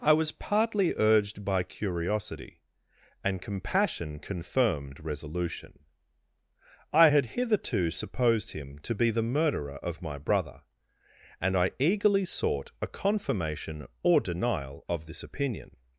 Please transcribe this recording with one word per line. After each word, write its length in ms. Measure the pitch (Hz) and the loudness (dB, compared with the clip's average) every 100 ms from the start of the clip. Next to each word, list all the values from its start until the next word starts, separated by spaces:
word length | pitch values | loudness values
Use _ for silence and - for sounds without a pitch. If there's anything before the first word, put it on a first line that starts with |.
I 100 | 147 | 4
was 180 | 156 156 | 4 2
partly 640 | - - 208 226 208 185 - | -4 0 0 2 0 0 2
urged 480 | 107 110 104 - | 4 4 2 -6
by 160 | 98 95 | 0 0
curiosity, 1000 | 92 - 101 85 85 104 - - 58 _ _ _ _ _ _ _ | 0 -2 -2 0 0 0 -2 -8 -10 _ _ _ _ _ _ _
and 160 | 98 95 | -2 -2
compassion 760 | - 98 - 185 208 - 78 76 | -2 -4 0 0 0 -2 -6 -8
confirmed 840 | - 92 82 131 117 76 69 69 | -6 -6 -2 0 2 0 -4 -8
resolution. 800 | 78 73 78 85 85 - - - _ _ _ _ _ _ _ _ _ - _ | -4 -4 -4 -2 -2 -4 -12 -20 _ _ _ _ _ _ _ _ _ -20 _
I 180 | 156 160 | 6 8
had 200 | 147 131 | 6 2
hitherto 640 | 240 247 220 - 107 85 | -4 0 0 0 0 0
supposed 640 | - 104 - 123 113 - | 0 -6 0 2 2 -2
him 260 | 80 69 71 | -8 -8 -10
to 160 | - | -6
be 160 | 104 117 | 0 0
the 120 | 110 | 0
murderer 540 | 113 135 160 92 71 | 0 0 0 0 -4
of 280 | 69 85 78 | -4 -6 -4
my 160 | 82 73 | -6 -4
brother, 460 | 71 101 80 - _ _ _ _ _ _ - - | 0 0 0 -12 _ _ _ _ _ _ -20 -4
and 160 | 95 92 | 0 2
I 140 | 90 - | 0 2
eagerly 480 | 147 202 104 101 | 0 4 2 2
sought 480 | - - 92 71 - _ | 0 0 0 0 -4 _
a 80 | 92 | -8
confirmation 1000 | - 196 208 - 107 80 76 - 78 - _ | -2 0 0 -2 -2 -2 -4 -6 -8 -10 _
or 160 | 170 165 | 2 2
denial 680 | 101 85 120 90 67 71 - | 2 -2 0 0 -4 -10 -4
of 180 | 85 78 | -4 -4
this 160 | 78 | -10
opinion. 540 | - - 143 92 60 - _ | -10 -4 -4 -4 -10 -18 _